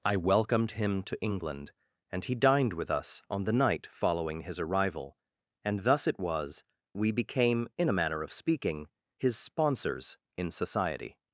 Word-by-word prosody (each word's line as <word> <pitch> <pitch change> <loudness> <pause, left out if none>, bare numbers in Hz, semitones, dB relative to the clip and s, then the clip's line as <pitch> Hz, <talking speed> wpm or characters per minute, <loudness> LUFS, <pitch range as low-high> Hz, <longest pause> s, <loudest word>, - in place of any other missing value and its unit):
I 100 +1 +3
welcomed 110 +5 +3
him 105 -3 -1
to - - -7
England, 80 -9 -4 0.4
and 90 0 -5
he 125 - -1
dined 135 -2 +5
with 85 - -5
us - - -2
on 100 -1 -2
the 110 - 0
night 130 +1 +3
following 80 -2 -1
his - - -8
arrival, 90 -6 -1 0.5
and 105 -1 -1
thus 135 +6 +4
it - - +1
was 80 -5 -3 0.3
we 110 +1 +2
became, 120 +1 +2
in 175 -1 +3
a - - +4
manner 80 -4 +1
of - - -7
speaking, 80 - -1 0.3
his 125 -4 +2
sponsors 150 -3 -1 0.2
in 90 -2 -3
Society. - - -2
100 Hz, 165 wpm, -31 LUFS, 85-120 Hz, 0.5 s, dined